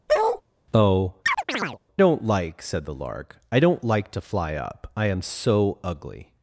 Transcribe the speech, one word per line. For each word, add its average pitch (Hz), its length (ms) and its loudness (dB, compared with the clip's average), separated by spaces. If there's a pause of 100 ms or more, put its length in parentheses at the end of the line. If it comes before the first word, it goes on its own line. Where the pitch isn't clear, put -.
(720)
"Oh, 95 440 4 (800)
don't 175 260 4
like," 95 400 -2
said 80 220 -6
the 76 100 -8
Lark, 67 460 -12 (100)
"I 120 80 2
don't 170 240 4
like 110 300 0
to 101 80 -6
fly 82 340 -4
up, - 400 -10
I 107 120 0
am 92 140 0
so 104 640 0
ugly. 71 600 -10